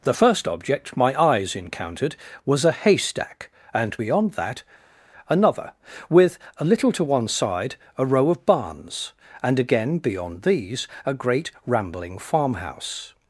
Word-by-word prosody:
The - - +2
first 230 -5 +4
object 140 0 -3
my 130 +4 +3
eyes 105 - +3
encountered 85 -2 -6 0.3
was 140 +4 +2
a 165 - +7
haystack 195 +2 0 0.2
and, 115 0 -2
beyond 195 - 0
that, - - -5 0.7
another, - - +2 0.3
with, 180 +1 +6 0.2
a 150 - -5
little 230 - +4
to 175 - 0
one 135 -7 +1
side, - - -1 0.2
a 130 - +1
row 135 +4 +4
of 175 - 0
barns, - - -1 0.3
and 130 +1 +1
again 130 +6 +1
beyond 90 - -5
these, 175 -10 0 0.2
a 135 - -1
great, 130 +3 -1 0.2
rambling 90 -6 -3
farmhouse. 125 - -3
130 Hz, 140 wpm, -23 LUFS, 110-165 Hz, 0.7 s, a